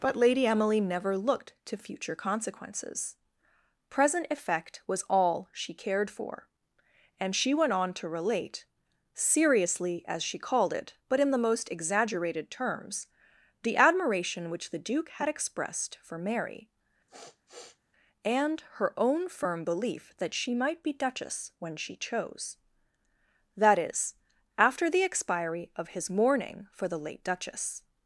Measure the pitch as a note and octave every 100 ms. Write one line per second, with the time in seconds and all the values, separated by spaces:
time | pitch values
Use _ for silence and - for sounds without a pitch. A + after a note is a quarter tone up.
0 | C4+ A#3 A#3+ B3+ B3 A3 G#3+ G#3+ F#3+ F3
1 | G3 G3 A3 B3+ - _ - G3+ - -
2 | - D#3+ G3 A3 A3 - - - - -
3 | - - _ _ _ _ _ _ _ -
4 | C#4+ F4 D#4+ D4+ - E3 - - - F#3+
5 | - F#3+ F3+ E3 F#3+ - - - - G3
6 | G3+ - - - - _ _ _ _ _
7 | _ _ F#3+ F#3+ B3+ D4 D4+ F#3+ F#3 F3+
8 | E3+ E3 F3+ G#3 - - - _ _ _
9 | _ - - D4+ D#4 A#3+ F3 - F3+ F3
10 | - E3+ - E3+ - B3+ F#3 F2 - -
11 | _ C4 C#4 C4 A3+ A#3 - E3 E3 G3+
12 | A3+ F3+ E3+ D#3+ D3+ - B3+ E3 - -
13 | - _ _ _ _ _ A3+ - C#4+ F4+
14 | D#4+ F#3+ F3 - E3+ E3+ - E3 - C#4
15 | D#4+ - D4+ D4 - - - - - -
16 | - E3 F#3 A3+ D#3+ - - _ _ _
17 | _ - - _ _ - - _ _ _
18 | _ _ G#3 B3 D4 D#4 - - - -
19 | A#3 D#4 F4+ - F#3 E3+ E3 E3+ A#3 -
20 | - _ F3 - - A#3+ C4 E4 D#4 C#4+
21 | C4 B3+ - - - _ F3+ C#3 - F#3
22 | - A#3 - - - - _ _ _ _
23 | _ _ _ _ _ - G#3+ F#3+ D#3 -
24 | - - _ _ _ - A#3 C4 E4+ F4+
25 | F#4+ - - F3 E3 E3+ E3+ - E3+ F3+
26 | - F#3+ A#3+ C#4 - - G3+ - F#3 E3
27 | D3+ - - F3+ - - - - _ _